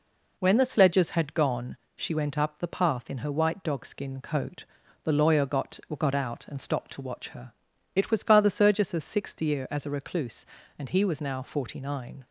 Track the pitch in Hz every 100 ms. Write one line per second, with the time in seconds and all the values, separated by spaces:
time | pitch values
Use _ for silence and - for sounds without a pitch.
0 | _ _ _ _ 185 220 254 - 190 185
1 | 170 - 143 - 143 123 123 135 _ -
2 | - 151 147 147 151 _ 170 - 175 123
3 | - 120 110 143 160 196 - 139 - -
4 | 135 135 - 151 127 - - _ _ _
5 | - 147 156 156 135 135 - - - 151
6 | 143 139 127 117 - 139 - 147 _ -
7 | 131 - - 127 123 _ _ _ _ -
8 | - 220 - 214 202 - 208 208 196 170
9 | - 208 - - 156 143 131 143 143 139
10 | - 175 123 - - - - - 127 185
11 | 202 151 143 131 127 151 120 143 135 143
12 | 120 131 -